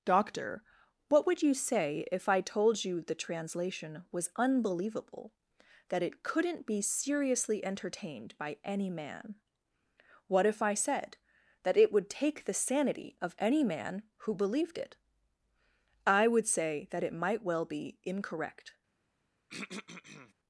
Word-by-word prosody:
"Doctor, 195 +2 +2 0.5
what 295 0 +7
would 355 -2 +1
you 290 -2 +6
say 225 - 0
if 185 +2 -3
I 195 -2 +5
told 215 +1 +3
you 180 -4 -3
the 160 - -4
translation 165 0 -6
was 175 0 -2
unbelievable; 225 -5 -1 0.6
that - - 0
it - - -4
couldn't 340 - -1
be 215 -4 -1
seriously 255 -1 +1
entertained 190 -3 -7
by 150 0 -6
any 200 -1 -3
man? 185 +6 -10 0.9
What 190 +1 +5
if 215 +1 +1
I 210 -1 +3
said 210 +8 0 0.4
that - - +1
it 435 0 +9
would 200 -2 +2
take 295 +2 -2
the 205 - -2
sanity 265 +6 +1
of 180 -1 -4
any 265 +10 +3
man 210 -4 -3 0.2
who 220 - -3
believed 280 - -1
it?" - - -9 1.1
"I 205 +4 +8
would 225 -2 +3
say 160 -7 +1
that 175 -1 -3
it - - -2
might 205 +6 -1
well 165 -3 -1
be 150 -1 -8
incorrect." 195 +3 -7
205 Hz, 140 wpm, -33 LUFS, 180-255 Hz, 1.1 s, it